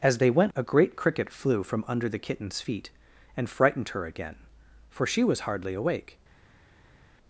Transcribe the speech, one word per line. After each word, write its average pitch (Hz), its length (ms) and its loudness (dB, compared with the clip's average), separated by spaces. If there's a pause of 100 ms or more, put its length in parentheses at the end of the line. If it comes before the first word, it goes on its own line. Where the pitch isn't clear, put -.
As 131 160 4
they 127 120 6
went 175 260 4
a 127 80 -2
great 147 320 4
cricket - 360 -2
flew 117 320 0
from 110 240 -4
under 120 200 -2
the 104 120 -4
kitten's - 420 -8
feet - 320 -8 (460)
and 123 120 -4
frightened 135 400 2
her 95 160 -6
again, 80 320 -10 (520)
for - 180 -2
she - 160 0
was 170 180 2
hardly 95 320 -4
awake. 120 460 -4 (1120)